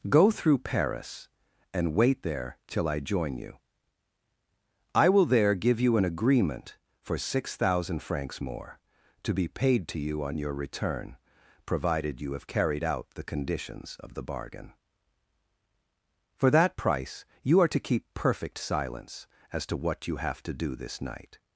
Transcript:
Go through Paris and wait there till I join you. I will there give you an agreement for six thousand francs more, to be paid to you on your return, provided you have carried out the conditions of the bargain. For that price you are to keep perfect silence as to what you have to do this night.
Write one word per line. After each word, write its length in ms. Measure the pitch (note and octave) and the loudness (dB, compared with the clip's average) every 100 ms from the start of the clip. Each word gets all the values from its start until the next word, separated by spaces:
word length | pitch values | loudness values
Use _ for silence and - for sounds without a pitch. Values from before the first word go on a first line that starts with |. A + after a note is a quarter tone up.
| G2+ | 6
Go 220 | C#3 G#3 | 6 6
through 260 | G#3+ D#3+ C3+ | 4 4 2
Paris 720 | - A#2 C#2 A1+ - - - _ _ _ _ | 2 0 0 -2 -10 -16 -20 _ _ _ _
and 220 | F#2 E2+ | -2 2
wait 300 | D#2+ B2 C3+ | 4 4 2
there 360 | F2 C#2+ B1+ - _ | -2 -4 -6 -12 _
till 200 | G#2 E2 | -2 0
I 120 | D2+ | -2
join 360 | C#2+ G2 D#2 B1 | -2 -2 0 -4
you. 220 | G1+ - _ _ _ _ _ _ _ _ _ _ _ _ _ | -10 -16 _ _ _ _ _ _ _ _ _ _ _ _ _
I 160 | A2+ D#3+ | 4 6
will 160 | G3 D#3 | 6 6
there 280 | A#2+ G#2 | 6 4
give 240 | G2+ A2 A2+ | 4 2 2
you 200 | B2 A2+ | 4 4
an 80 | |
agreement 760 | F#2 E2 A2+ C3+ F2 A#1+ - - _ _ | 2 2 4 4 2 -2 -12 -20 _ _
for 160 | - D#2 | -4 -4
six 380 | - C3+ - - | -2 -4 -4 -2
thousand 480 | G#2 F2+ F2 E2 | 2 2 0 -4
francs 360 | - D#2 C#2 - | -2 -4 -4 -6
more, 400 | C2 A1+ - - _ _ _ _ | -6 -6 -12 -18 _ _ _ _
to 100 | - | -2
be 160 | F#2+ E2+ | 0 -2
paid 400 | - C3+ B2 E2+ | 0 2 2 0
to 100 | E2 | -4
you 240 | D2 D2+ | -4 -2
on 140 | C#2+ D#2 | -4 -4
your 160 | D2 | -4
return, 640 | C#2+ C#2+ - G2 C2+ G1+ A#1+ _ _ _ _ | -4 -6 -4 -4 -4 -8 -16 _ _ _ _
provided 560 | - E2 E2+ D#2+ D2+ B1+ | -4 -2 0 0 -2 -6
you 120 | C#2+ | -6
have 140 | C#2+ - | -6 -4
carried 380 | A2 E2+ D2 | -2 0 0
out 220 | D#2+ C#2 - | -2 -4 -6
the 80 | - | -12
conditions 760 | - D2 C#2 E2+ - G#1+ - - | -6 -4 -2 -4 -6 -14 -14 -16
of 140 | - | -12
the 100 | - | -10
bargain. 520 | C2 C2+ A1+ G#1 G1+ _ _ _ _ _ _ _ _ _ _ _ _ _ _ _ _ _ | -6 -8 -8 -14 -16 _ _ _ _ _ _ _ _ _ _ _ _ _ _ _ _ _
For 140 | C3 | 4
that 260 | D3 F3+ - | 6 4 0
price 480 | G#2 C#2 C2 - - _ | 0 0 -4 -12 -20 _
you 160 | B2+ F3 | 2 4
are 100 | E3+ | 4
to 100 | - | 0
keep 260 | - A#2+ _ | 0 -2 _
perfect 460 | - C3+ A#2 E2 - | -2 0 0 -6 -8
silence 680 | - D#2 C2 A#1 - - - _ _ | -4 -2 -2 -8 -12 -18 -20 _ _
as 140 | E2 | -8
to 120 | - D2 | -4 -2
what 300 | D#2+ D2+ - | -2 -4 -4
you 100 | D2 | -4
have 260 | D#2 C2+ | -4 -4
to 100 | - | -8
do 220 | C#2+ D#2 | -4 -4
this 260 | B1 A#1+ - | -4 -10 -8
night. 380 | C2+ G#1 - - _ | -8 -10 -16 -20 _